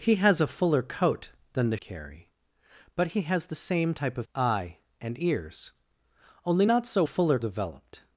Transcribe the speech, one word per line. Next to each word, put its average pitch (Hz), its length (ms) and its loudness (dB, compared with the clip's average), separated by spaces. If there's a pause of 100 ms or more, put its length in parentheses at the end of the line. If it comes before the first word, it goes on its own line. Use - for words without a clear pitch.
He 226 140 4
has 185 260 4
a 151 60 4
fuller 160 340 2
coat - 480 -2 (240)
than 120 160 0
the 110 80 -2
carry, 78 500 -14 (720)
but 175 160 -2
he 214 80 0
has 165 240 -2
the - 100 -8
same 165 400 0
type 131 240 -4
of 113 140 -6
eye, 107 440 -2 (240)
and 120 200 -6
ears, 107 500 -4 (720)
only 180 200 2
not 233 220 2
so - 180 0
fuller 156 340 2
developed. 101 680 -6 (140)